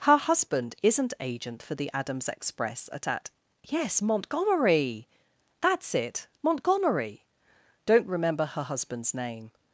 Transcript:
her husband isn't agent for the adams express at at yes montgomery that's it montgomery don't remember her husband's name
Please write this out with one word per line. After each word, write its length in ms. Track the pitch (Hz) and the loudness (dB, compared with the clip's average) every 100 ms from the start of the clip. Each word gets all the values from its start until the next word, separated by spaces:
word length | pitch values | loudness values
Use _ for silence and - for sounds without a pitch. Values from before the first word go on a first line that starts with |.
her 120 | - 294 | 6 6
husband 580 | - 330 - 139 120 - | 6 0 2 -2 -2 2
isn't 320 | 208 254 247 - | 2 2 -2 -4
agent 420 | 131 120 123 117 | -6 -4 -8 -10
for 140 | - | -8
the 160 | 143 139 | -6 -4
adams 340 | 135 135 131 - | -4 -4 -4 -6
express 640 | - - - 113 - - | -6 -10 -4 -4 -4 -10
at 160 | - - | -6 -4
at 220 | 123 - _ _ _ | -4 -6 _ _ _
yes 380 | - 311 247 - | -6 -4 -2 0
montgomery 1040 | 208 214 - 294 403 359 226 160 135 110 - _ _ _ _ _ | 0 0 -2 -2 2 4 6 4 2 -4 -12 _ _ _ _ _
that's 320 | 359 381 - | 0 0 0
it 320 | 143 117 - - _ | -2 -2 -8 -14 _
montgomery 800 | 302 320 - 392 359 170 110 101 _ _ _ _ _ _ | -2 0 0 2 2 0 -2 -8 _ _ _ _ _ _
don't 220 | - 233 190 | 4 4 4
remember 400 | 175 165 156 151 | 0 0 0 -2
her 160 | - | -2
husband's 500 | 139 135 - 120 117 | -4 -6 -6 -6 -6
name 380 | 131 123 113 113 _ _ | -6 -8 -8 -14 _ _